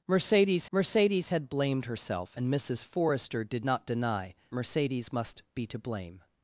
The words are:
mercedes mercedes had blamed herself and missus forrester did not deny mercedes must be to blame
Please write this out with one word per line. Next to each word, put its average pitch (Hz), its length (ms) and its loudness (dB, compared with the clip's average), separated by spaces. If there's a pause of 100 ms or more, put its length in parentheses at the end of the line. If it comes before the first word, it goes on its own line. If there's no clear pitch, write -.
mercedes 190 640 4
mercedes 196 560 2
had 156 220 -2
blamed 139 380 0
herself 101 480 -6
and 123 160 -2
missus 131 320 -2
forrester 143 600 0
did 113 220 -4
not 131 220 0
deny 113 480 -2 (180)
mercedes 127 580 -2
must 117 300 -6 (120)
be 120 120 -4
to 117 120 -8
blame 92 440 -8 (220)